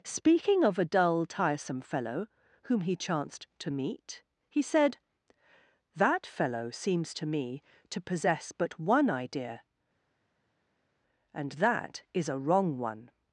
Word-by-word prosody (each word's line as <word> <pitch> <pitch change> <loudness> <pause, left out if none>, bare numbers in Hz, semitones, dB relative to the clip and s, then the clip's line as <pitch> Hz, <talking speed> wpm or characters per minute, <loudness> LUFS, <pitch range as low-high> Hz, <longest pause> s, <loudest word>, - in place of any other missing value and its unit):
'Speaking 340 +3 +4
of 200 -3 +4
a 185 - +4
dull 165 -1 +3
tiresome 145 -3 -1
fellow, 140 - -4 0.4
whom 245 -5 +1
he 185 +1 -1
chanced 160 -4 -4
to 165 - -6
meet, 140 - -6 0.3
he 295 - +2
said, 290 +1 +3 1.0
"That 360 - +3
fellow 120 -8 -3
seems 170 - -2
to - - -5
me 140 -3 -4 0.3
to - - -5
possess 170 -3 -1
but 175 0 -4
one 240 - +5
idea, 125 - -5 1.7
and 145 -2 -6
that 215 +10 +1
is 175 -4 -1
a 135 - -2
wrong 165 +2 +2
one." 115 -1 -7
165 Hz, 130 wpm, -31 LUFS, 140-195 Hz, 1.7 s, one